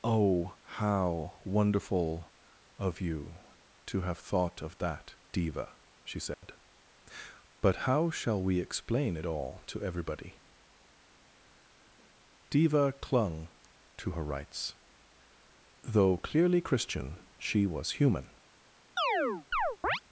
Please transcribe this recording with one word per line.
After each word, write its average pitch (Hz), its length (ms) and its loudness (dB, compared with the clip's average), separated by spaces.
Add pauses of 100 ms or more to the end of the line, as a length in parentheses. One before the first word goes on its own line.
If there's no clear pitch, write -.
"Oh, 98 600 4
how 92 800 0
wonderful 95 880 2 (480)
of 95 220 -2
you 82 340 -4 (500)
to 95 160 -4
have 90 160 -4
thought - 460 -2
of 78 160 -10
that, 82 360 -6 (160)
Diva," 78 460 -4 (260)
she - 160 -10
said. - 340 -10 (1080)
"But - 260 2
how 151 220 2
shall 110 320 0
we 92 180 2
explain 113 560 -2
it 80 120 -4
all 71 400 -6
to - 160 -8
everybody?" 85 560 -6 (2000)
Diva 143 440 4
clung 87 560 0 (480)
to - 140 -4
her 82 120 -4
rights. 71 520 -6 (1080)
Though 98 340 4
clearly 175 440 2
Christian, - 680 -4 (100)
she 101 300 2
was 76 240 -4
human. 104 400 0 (1800)